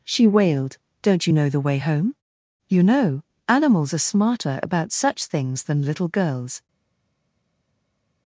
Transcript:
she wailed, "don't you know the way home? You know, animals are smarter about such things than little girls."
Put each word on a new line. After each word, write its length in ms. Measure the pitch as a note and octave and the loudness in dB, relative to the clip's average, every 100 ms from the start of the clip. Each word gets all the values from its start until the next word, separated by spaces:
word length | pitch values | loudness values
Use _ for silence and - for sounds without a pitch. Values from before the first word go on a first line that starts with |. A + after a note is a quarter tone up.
she 240 | - - A3 | -6 2 4
wailed, 500 | G#3 F#3+ C#3 C3+ - _ _ | 4 2 0 -4 -10 _ _
"don't 260 | G#3+ F3+ F3 | 0 0 2
you 60 | |
know 180 | D#3 C#3+ | 2 2
the 140 | C#3+ | 0
way 160 | C#3+ C#3 | -2 -2
home? 360 | D3 D3 G3+ - _ _ _ _ _ | -2 -2 -2 -6 _ _ _ _ _
You 160 | F3+ | 2
know, 380 | F#3 C4+ G#3 C3+ _ _ - | 4 4 0 -2 _ _ 0
animals 460 | B3+ D4+ F#3+ C#3+ | 2 4 2 2
are 380 | D#3+ - G3+ G#3+ | -4 -2 0 0
smarter 280 | A#3+ D3 C3 | 0 -4 -4
about 300 | - F3 D#3 | -2 -2 -2
such 340 | - C#4 - - | -2 -2 -4 -6
things 380 | D3+ C3 C3 | -4 -4 -6
than 220 | - D3 C#3 | -2 -2 -2
little 220 | D3+ F3 | -2 -4
girls." 540 | G3+ F3 B2+ B2 - _ _ _ _ _ _ _ _ _ _ _ _ _ _ _ _ _ | -2 -2 -4 -8 -14 _ _ _ _ _ _ _ _ _ _ _ _ _ _ _ _ _